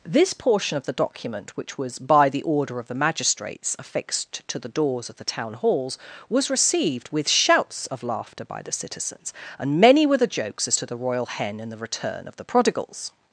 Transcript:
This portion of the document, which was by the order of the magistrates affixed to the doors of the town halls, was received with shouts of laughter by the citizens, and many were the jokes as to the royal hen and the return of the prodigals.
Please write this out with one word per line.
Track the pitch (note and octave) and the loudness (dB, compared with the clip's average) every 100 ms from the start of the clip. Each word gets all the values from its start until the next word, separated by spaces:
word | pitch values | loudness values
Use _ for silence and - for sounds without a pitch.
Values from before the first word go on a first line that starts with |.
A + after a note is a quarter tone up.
This | - G#3+ F#4 | 4 4 4
portion | - C4+ G3+ - D3 | 2 2 2 2 -4
of | |
the | - C3+ | -4 -2
document, | D3+ - B2 G#2+ G2+ | -2 -2 -8 -8 -8
which | - - - | -10 -10 -6
was | C3 - | -6 -6
by | C3 D3+ C#3 | 4 6 6
the | C3+ | 4
order | - D3 C3+ B2 | 0 0 0 -6
of | A#2 | -6
the | B2+ | 0
magistrates | D3+ - A#2+ - G2 - - - | 0 0 -2 -2 -6 -8 -8 -8
affixed | - - - - - - - | -6 -6 -4 -6 -6 -12 -8
to | C#3 | -8
the | B2 | -6
doors | D#3 D3 B2 A2+ | -2 0 -2 -8
of | - | -10
the | |
town | - - A2+ | -8 -6 -8
halls, | A2 A#3 D#3+ C3 - - - - | 0 0 2 -2 -8 -14 -18 -2
was | B3 - | 0 2
received | C4 - F4 G#3 B2 - | 2 2 2 2 -2 -2
with | D3+ D3 | -2 2
shouts | - - - - - - | 2 6 4 2 -8 -8
of | C3 | -6
laughter | A#2+ G#2+ - - | -4 -6 -8 -12
by | A2+ G#2 | -12 -10
the | - | -8
citizens, | - - - - - - - - - | -8 -8 -8 -8 -8 -14 -14 -16 -6
and | C3 D3+ | -2 8
many | A3+ C#4+ D4 | 8 8 6
were | C#4 | 4
the | A#3+ | 2
jokes | - G#2+ - - | 0 -6 -4 -6
as | |
to | - | -4
the | B2 A#2+ | -6 -4
royal | B2+ B2 | -2 -2
hen | A#2+ - G#2+ G#2+ | -2 -4 -4 -4
and | A2+ | -10
the | A2 | -8
return | A2+ - A2+ F#2 F2 | -8 -4 -4 -6 -12
of | - | -14
the | |
prodigals. | G2 B3 A#3+ - - - - _ _ | 0 4 4 0 -8 -10 -14 _ _